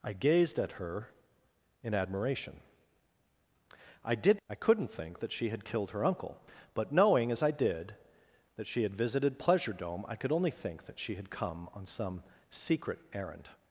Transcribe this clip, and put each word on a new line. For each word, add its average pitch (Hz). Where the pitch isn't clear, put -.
I 110
gazed 156
at 101
her 92
in 117
admiration. 98
I 117
did, 190
I 104
couldn't 214
think 82
that 113
she 117
had 104
killed 104
her 104
uncle, 170
but 110
knowing, 147
as 117
I 151
did, 101
that 107
she 120
had 98
visited 131
Pleasure 175
Dome, 90
I 110
could 131
only 170
think -
that -
she -
had 98
come 87
on 98
some 92
secret -
errand. 92